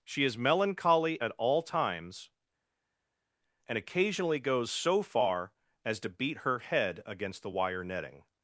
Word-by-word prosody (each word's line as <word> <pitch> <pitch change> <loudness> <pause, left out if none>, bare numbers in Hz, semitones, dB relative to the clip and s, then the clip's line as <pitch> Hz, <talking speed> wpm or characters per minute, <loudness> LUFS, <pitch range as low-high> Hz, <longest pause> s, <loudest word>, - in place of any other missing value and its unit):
She 140 - -1
is 130 -5 +2
melancholy 165 +2 +4
at 115 -3 -1
all 135 +8 +3
times, 95 - -3 1.4
and - - -3
occasionally 180 -4 +1
goes 125 -3 0
so 190 +5 +2
far 95 - 0 0.3
as 110 -1 -2
to - - -5
beat 130 - -3
her 125 -2 0
head - - 0
against 95 -3 -8
the - - -8
wire 95 -1 -2
netting. 90 0 -8
130 Hz, 140 wpm, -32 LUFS, -, 1.4 s, melancholy